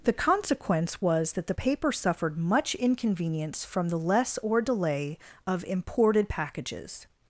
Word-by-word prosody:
The 235 - +4
consequence 280 - +1
was 160 -3 +2
that 185 -3 -5
the 190 - 0
paper 280 +8 0
suffered 170 - -1
much 215 - +2
inconvenience 175 - -1
from 180 -3 -2
the 170 - -1
less 195 +10 +2
or 225 +2 +3
delay 160 - -1 0.3
of 185 -2 -2
imported 210 +3 +2
packages. - - -7
190 Hz, 140 wpm, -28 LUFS, 165-235 Hz, 0.3 s, The